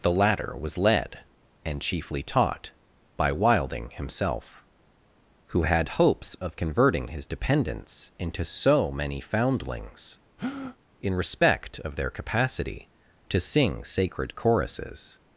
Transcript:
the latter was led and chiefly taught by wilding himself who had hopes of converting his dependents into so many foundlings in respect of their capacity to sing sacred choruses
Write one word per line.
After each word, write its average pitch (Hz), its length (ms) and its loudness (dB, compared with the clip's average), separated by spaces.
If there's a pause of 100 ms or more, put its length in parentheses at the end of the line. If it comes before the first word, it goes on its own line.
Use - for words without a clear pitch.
the 90 100 2
latter 98 460 2
was 78 200 -4
led 101 420 2 (460)
and 73 160 -2
chiefly 76 420 -2
taught - 480 0 (460)
by 73 160 2
wilding 73 560 2
himself - 760 -4 (840)
who 85 160 2
had 82 360 0
hopes - 360 4
of 87 200 -6
converting 80 540 2
his 78 180 -8
dependents - 880 -2
into 85 280 -2
so 131 460 4
many 71 280 -2
foundlings - 1000 -2 (840)
in 95 120 0
respect 98 680 0
of 71 160 -8
their 67 140 -2
capacity - 800 -4 (380)
to 95 140 2
sing 90 420 2
sacred - 520 -2
choruses - 840 -2 (180)